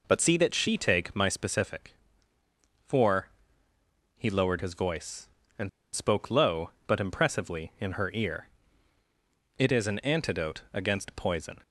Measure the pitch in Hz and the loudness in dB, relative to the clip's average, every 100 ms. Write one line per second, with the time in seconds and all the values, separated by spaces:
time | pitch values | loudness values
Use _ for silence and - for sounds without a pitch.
0 | - 190 - 170 170 - - 226 - 90 | 2 2 4 4 4 2 0 0 2 2
1 | - 101 98 - 101 - 98 78 - _ | 0 0 0 0 -2 -2 -2 -6 -16 _
2 | _ _ _ _ _ _ _ _ _ 139 | _ _ _ _ _ _ _ _ _ 4
3 | 110 95 - _ _ _ _ _ _ _ | 4 4 -2 _ _ _ _ _ _ _
4 | _ _ 117 98 92 90 95 - 92 80 | _ _ 0 2 2 0 -4 -2 -2 -2
5 | - - - _ _ - 98 _ _ - | -8 -14 -18 _ _ -8 -8 _ _ -4
6 | - 104 - 117 139 82 85 _ - 107 | 2 0 2 2 2 0 -6 _ -2 0
7 | 98 - 160 - 95 85 80 _ 98 92 | 0 0 0 0 -6 -8 -8 _ -6 -2
8 | 92 110 101 82 - _ _ _ _ _ | -4 -2 -4 -4 -12 _ _ _ _ _
9 | _ _ _ _ _ - 131 127 107 101 | _ _ _ _ _ -2 2 2 0 -2
10 | 135 160 - 87 80 - - 104 95 101 | -2 -2 -2 -4 -4 -6 -10 -4 -2 -2
11 | - - 101 85 - - _ | -4 -6 -4 -4 -6 -16 _